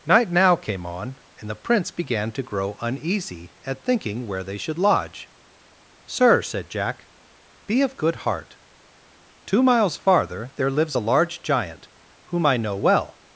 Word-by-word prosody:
Night 225 Hz, -3 st, +5 dB
now 180 Hz, +1 st, +6 dB
came 100 Hz, -, -6 dB
on, 90 Hz, +10 st, -8 dB, 0.2 s
and 105 Hz, -, -11 dB
the 105 Hz, -, -5 dB
prince 235 Hz, -, 0 dB
began 115 Hz, -10 st, -3 dB
to 135 Hz, -, -5 dB
grow 100 Hz, -2 st, -4 dB
uneasy 120 Hz, -, -4 dB
at 135 Hz, 0 st, -6 dB
thinking 125 Hz, -, -2 dB
where 95 Hz, -3 st, -5 dB
they 95 Hz, +2 st, -8 dB
should 155 Hz, -, -5 dB
lodge. 205 Hz, +2 st, +1 dB, 0.8 s
"Sir," 250 Hz, -2 st, +5 dB
said -, -, -6 dB
Jack, -, -, -4 dB, 0.6 s
"be 235 Hz, +6 st, +2 dB
of 265 Hz, -1 st, -1 dB
good 165 Hz, +2 st, -1 dB
heart; -, -, -4 dB, 0.9 s
two 210 Hz, +6 st, +3 dB
miles 230 Hz, -, +4 dB
farther 140 Hz, -, +1 dB
there 135 Hz, 0 st, 0 dB
lives 150 Hz, +1 st, 0 dB
a -, -, +1 dB
large 160 Hz, +10 st, +1 dB
giant, 115 Hz, -, -2 dB, 0.4 s
whom 175 Hz, -2 st, -2 dB
I 135 Hz, -4 st, +5 dB
know 105 Hz, -4 st, -3 dB
well. -, -, +1 dB
135 Hz, 160 wpm, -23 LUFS, -, 0.9 s, now